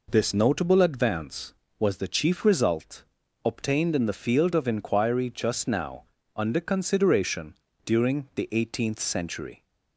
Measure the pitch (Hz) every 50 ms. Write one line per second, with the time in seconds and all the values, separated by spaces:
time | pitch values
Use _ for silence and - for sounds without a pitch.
0 | _ - - 110 104 - - 101 110 127 143 - 175 170 190 190 180 170 143 120
1 | 127 113 92 82 78 - - - - - _ _ _ _ _ _ 110 101 95 -
2 | 98 90 - - - 165 180 - - 214 190 135 123 90 85 80 - _ - -
3 | _ _ _ _ _ _ _ _ _ 226 - - - - 139 147 170 175 151 139
4 | 120 107 98 - - 120 117 139 165 180 170 165 135 127 110 104 - - - 101
5 | 107 117 120 127 127 123 117 - - 117 120 - - 131 110 90 78 69 65 64
6 | - _ _ _ _ _ _ - 107 110 120 170 - - 202 190 180 - - 190
7 | 196 185 139 104 92 - - 87 80 78 - _ _ _ _ _ _ - 110 113
8 | 120 127 135 147 135 - _ - 95 - 107 113 117 113 - - 117 110 110 -
9 | - - - 90 87 82 - - 76 62 60 _ _ _ _ _ _ _ _